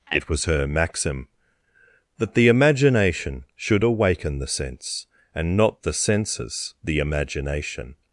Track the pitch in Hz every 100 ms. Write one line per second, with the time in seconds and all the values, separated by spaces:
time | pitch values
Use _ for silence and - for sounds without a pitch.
0 | - 78 - 82 - 76 69 76 82 -
1 | - 67 67 _ _ _ _ _ _ _
2 | _ _ 110 - 117 120 147 139 139 120
3 | 98 82 - 65 - _ - 104 117 110
4 | 98 87 82 69 69 - 67 64 - -
5 | - _ _ 80 82 95 110 - - -
6 | - 104 107 - 57 - - _ - 76
7 | 73 73 71 76 69 73 - - 60 69
8 | _